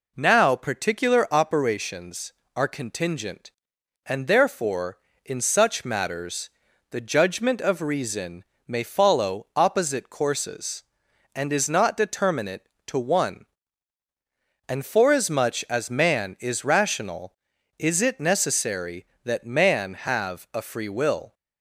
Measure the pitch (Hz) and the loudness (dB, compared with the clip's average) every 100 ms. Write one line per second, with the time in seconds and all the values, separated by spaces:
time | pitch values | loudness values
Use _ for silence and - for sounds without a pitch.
0 | _ - 156 233 160 127 - 127 - 220 | _ -2 4 6 6 2 -2 -2 -2 0
1 | 247 247 - 151 156 156 127 101 - 92 | 2 4 4 2 2 2 2 0 -4 -10
2 | 87 87 - _ _ - 139 - 120 - | -12 -12 -14 _ _ -4 -4 -4 -10 -4
3 | 170 151 107 82 - _ _ _ _ _ | -4 -2 -8 -10 -18 _ _ _ _ _
4 | - 135 131 220 277 - 110 92 90 - | -6 -4 2 4 4 2 -2 -2 -4 -8
5 | _ _ - 127 113 - 220 - 127 107 | _ _ -8 -4 0 4 2 0 -4 -2
6 | 90 85 87 - - _ _ _ _ 123 | -2 -4 -8 -10 -12 _ _ _ _ -10
7 | 113 147 180 180 240 233 190 170 151 143 | 0 2 2 2 -2 0 0 0 -2 -2
8 | 117 104 90 87 _ _ - 117 117 - | -2 -4 -6 -10 _ _ -6 -6 -2 4
9 | 202 151 101 98 - - 180 196 160 135 | 4 4 0 -4 -4 2 2 2 -2 -4
10 | _ - 143 143 - 95 - - _ _ | _ -4 -2 -2 -6 -8 -10 -12 _ _
11 | _ _ _ - 143 143 147 165 233 220 | _ _ _ -6 -2 0 2 2 2 2
12 | 214 - 196 147 101 95 _ _ - 139 | -4 0 0 0 -6 -10 _ _ -4 -4
13 | 120 180 117 90 - _ _ _ _ _ | 0 2 0 -4 -20 _ _ _ _ _
14 | _ _ _ _ _ _ - 131 - 220 | _ _ _ _ _ _ -8 -8 2 4
15 | 262 294 202 143 120 - - 120 - 123 | 6 4 2 2 2 0 -4 -4 -2 0
16 | 170 131 98 92 120 120 123 170 208 - | 2 2 -4 -6 -6 -4 2 2 2 -4
17 | 104 87 92 _ _ _ _ _ 160 170 | -6 -10 -12 _ _ _ _ _ -2 2
18 | 254 - 156 196 151 - 117 95 87 87 | 0 0 0 0 0 -2 -2 -4 -6 -10
19 | _ _ 120 117 117 135 190 131 95 90 | _ _ -6 -4 -2 2 4 2 -2 -6
20 | - 120 95 87 - 113 - 117 107 101 | -2 -2 -2 -8 -8 -10 -8 -8 -6 -2
21 | 147 90 - _ _ _ | 0 -2 -6 _ _ _